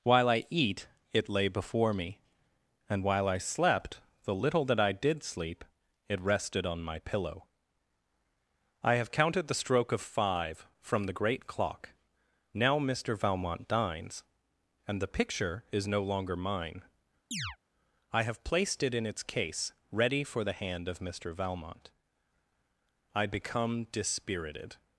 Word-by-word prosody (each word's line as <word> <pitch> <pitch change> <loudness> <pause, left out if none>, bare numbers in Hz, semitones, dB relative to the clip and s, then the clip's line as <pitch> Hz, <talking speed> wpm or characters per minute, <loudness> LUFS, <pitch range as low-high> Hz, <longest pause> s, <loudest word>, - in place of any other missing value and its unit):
While 125 0 +8
I 115 -1 +4
eat, 150 - +2 0.2
it - - +3
lay 100 -1 +3
before 110 +4 +1
me; 95 +1 -5 0.7
and 100 -2 0
while 100 0 +3
I 95 -1 +2
slept, 95 - +2 0.2
the 105 - -1
little 150 - +2
that 125 -4 +3
I 100 -2 +5
did 145 +10 +1
sleep, 85 - -6 0.5
it 100 - 0
rested 100 -1 +1
on 85 -2 -2
my 80 -1 -6
pillow. - - -4 1.4
I 120 - +6
have 120 -1 0
counted 165 +2 +4
the 140 - 0
stroke 125 -3 +3
of 115 -4 +1
five, 85 -5 -1
from 115 -4 0
the 95 -1 -3
great - - 0
clock. - - -3 0.6
Now 135 +4 +5
Mister 130 -5 -1
Valmont 90 -5 -1
dines; - - -1 0.6
and 100 -1 -3
the 95 - -4
picture 230 - 0
is 100 -2 0
no 100 0 +2
longer 95 -2 -2
mine. 90 -3 -4 1.3
I 115 +1 +4
have 115 -1 -5
placed 180 +1 +2
it 135 -3 +3
in 115 -2 0
its 105 - -4
case, - - -2 0.2
ready 125 +7 +4
for 120 -5 -3
the 100 - -2
hand 90 -3 -5
of 90 -2 -5
Mister 85 -1 -7
Valmont. 90 -2 -7 1.2
I 105 0 +2
become 115 +3 -1
dispirited. 95 -7 -3
100 Hz, 145 wpm, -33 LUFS, 95-120 Hz, 1.4 s, While